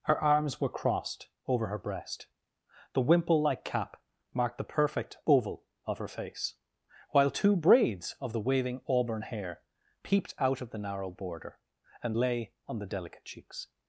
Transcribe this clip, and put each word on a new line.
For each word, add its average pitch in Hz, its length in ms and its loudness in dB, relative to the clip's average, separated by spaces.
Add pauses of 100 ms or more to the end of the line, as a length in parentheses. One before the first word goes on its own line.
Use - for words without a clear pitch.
Her 151 160 2
arms 151 400 2
were 135 100 0
crossed - 600 -2 (180)
over 113 200 0
her 101 100 -4
breast; 101 500 -8 (680)
the 135 80 2
wimple 165 400 4
like 147 220 -2
cap - 380 -4 (320)
marked 120 240 -2
the 113 60 -6
perfect - 600 -2
oval 113 400 2 (200)
of 104 140 -4
her 104 80 -6
face, - 480 -8 (560)
while 139 200 4
two 202 260 4
braids 160 640 4
of 120 120 -4
the 113 80 0
waving 123 460 0
auburn 117 360 0
hair 95 400 -6 (400)
peeped - 360 0
out 131 220 0
of 123 100 -8
the 110 80 -6
narrow 98 320 -4
border, 87 480 -8 (440)
and 113 140 -2
lay 120 380 0 (140)
on 123 120 -6
the 101 80 -6
delicate 90 380 -8
cheeks. - 440 -14 (200)